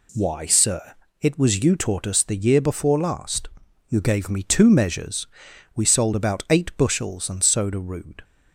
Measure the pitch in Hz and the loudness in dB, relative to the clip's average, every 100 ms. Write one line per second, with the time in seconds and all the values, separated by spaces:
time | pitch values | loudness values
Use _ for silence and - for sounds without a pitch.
0 | _ 208 90 76 78 - - - - - | _ -4 -4 -4 0 2 2 -2 -10 -20
1 | _ _ 151 143 131 98 147 185 - 95 | _ _ -2 2 0 4 2 2 -2 -4
2 | 104 98 - 104 107 139 139 - 147 147 | -2 -2 -2 0 2 4 2 0 0 0
3 | 170 113 - - - - - _ _ 113 | -2 -6 -6 -8 -8 -18 -20 _ _ -2
4 | 95 104 95 101 - - 226 170 95 - | 0 -2 -2 -6 -4 4 6 6 4 -4
5 | - - - - - - _ - 107 - | -8 -10 -12 -20 -20 -20 _ -2 0 2
6 | 113 107 107 98 - 165 175 - 131 - | 2 0 -2 -4 0 0 0 0 0 0
7 | 107 92 - 92 - 117 101 98 92 90 | -6 -8 -8 0 0 2 0 -4 -8 -10
8 | - - - _ _ | -14 -20 -20 _ _